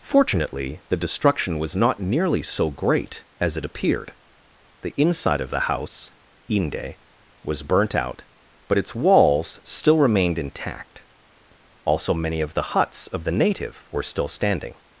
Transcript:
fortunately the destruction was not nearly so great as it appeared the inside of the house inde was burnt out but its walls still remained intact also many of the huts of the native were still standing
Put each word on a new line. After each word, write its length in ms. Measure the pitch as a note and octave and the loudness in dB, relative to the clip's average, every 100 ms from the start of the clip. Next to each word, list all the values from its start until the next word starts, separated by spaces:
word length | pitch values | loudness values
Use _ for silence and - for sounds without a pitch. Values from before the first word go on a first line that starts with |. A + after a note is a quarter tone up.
fortunately 800 | - C#4 C4+ F2+ D2 C#2 C2+ - _ | 4 4 4 0 -2 -4 -6 -8 _
the 80 | F2 | -2
destruction 640 | E2+ - C#3+ - - D#2 | 0 2 2 2 -2 -2
was 160 | D#2 | -2
not 240 | F#2+ A#2 - | 2 0 0
nearly 420 | F#2 C3+ F#3+ G2 | -2 0 2 0
so 280 | - - D#2+ | -2 -2 -2
great 540 | C#2 G2+ D#3 - - - _ | 0 0 0 -2 -12 -18 _
as 160 | F2 | -2
it 80 | D#2 | -2
appeared 480 | - - F#3 D2+ - - _ _ _ _ _ _ | -6 -2 0 0 -4 -18 _ _ _ _ _ _
the 120 | F#2 - | -8 0
inside 440 | D#3+ E3+ - D2 | 2 2 0 0
of 100 | C2 | -2
the 100 | C2+ | -4
house 500 | - D2 C#2+ - - - _ _ - | -2 -4 -4 -8 -10 -16 _ _ -2
inde 460 | G#2 D#2+ - C2 - _ _ _ _ | 0 0 -4 -8 -12 _ _ _ _
was 200 | - D#2 | -6 -6
burnt 320 | D2 F#2 G#2+ | 0 2 2
out 280 | D2+ B1+ - - _ _ _ _ | 0 -4 -8 -18 _ _ _ _
but 100 | G2+ | -2
its 180 | F#2+ | 0
walls 680 | A2+ D#3+ F#3 E2 D2 E2 - | 0 4 6 6 4 -2 -8
still 340 | - - D#3 D#3+ | -2 2 4 4
remained 400 | C3+ G#2 F2+ E2 | 4 4 2 0
intact 680 | C#2+ - - B1 - - - _ _ _ _ _ _ _ | -4 -6 -10 -10 -16 -20 -20 _ _ _ _ _ _ _
also 280 | - D#2 - | 0 0 2
many 280 | E2+ E2 D#2+ | 0 0 -2
of 120 | D2+ | -2
the 80 | - | -2
huts 460 | D2 G3 - - - | -2 0 0 -2 -4
of 160 | F2+ | -4
the 80 | D#2+ | -2
native 540 | G2+ F#3+ G3 A1+ - - | 0 0 0 -8 -10 -8
were 120 | D2 | -6
still 240 | - - C#2 | -4 -2 -2
standing 460 | - G#2 F2 C2 - _ _ | 0 0 -2 -6 -14 _ _